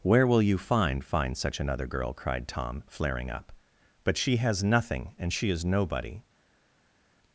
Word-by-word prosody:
"Where 115 +7 +7
will 120 -2 +6
you 100 -2 +4
find 70 -5 +1
find 65 -1 -1
such - - -2
another 70 -2 -2
girl?" 65 -1 -4
cried 60 -2 -4
Tom, 65 +3 -6
flaring 65 -5 -4
up. - - -10 0.5
"But - - +1
she 130 -3 +3
has 110 -5 +1
nothing, 110 - +1
and 85 - -3
she 105 +2 +1
is 85 -2 -2
nobody." 95 +2 -1
85 Hz, 165 wpm, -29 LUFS, 65-105 Hz, 0.5 s, Where